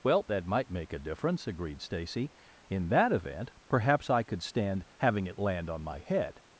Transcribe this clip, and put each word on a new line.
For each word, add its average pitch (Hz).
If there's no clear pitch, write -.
"Well, 156
that 98
might 110
make 87
a 78
difference," 78
agreed 82
Stacy. 101
"In 92
that 208
event 92
perhaps 139
I 120
could 98
stand 98
having 104
it 87
land 90
on 80
my 78
head." -